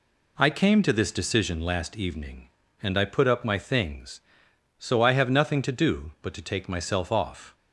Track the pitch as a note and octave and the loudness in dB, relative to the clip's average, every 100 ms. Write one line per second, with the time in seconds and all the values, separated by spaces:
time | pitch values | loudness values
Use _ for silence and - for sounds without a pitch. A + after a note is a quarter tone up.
0 | _ _ _ - C#3 D3+ G3 G#3+ D#3+ A2 | _ _ _ 2 2 4 4 4 4 2
1 | G#2 - F2+ A#2 F#2 E2 E2+ F2 E2 A2 | 0 -2 0 0 0 -2 -2 -2 -4 -6
2 | F#2 D#2 C#2 B1+ - _ _ _ G2+ F#2+ | -6 -6 -12 -14 -20 _ _ _ -4 -2
3 | G2 - C3 A#2+ A#2 G2+ - C3 E2+ C#2 | 0 2 2 2 0 -4 0 -2 -2 -8
4 | - - _ _ _ _ _ _ - A#2+ | -16 -20 _ _ _ _ _ _ -2 4
5 | A#2+ C3 B2+ C3+ D3+ D3 C3 B2 D#3+ D2 | 4 4 2 2 2 -2 -4 0 0 0
6 | D2+ - G2 - - G2 - F2 - G2 | -8 -10 -12 -10 -6 -6 -4 -6 -2 -4
7 | F2+ A2 D2+ - - _ _ | 0 -2 -2 -10 -20 _ _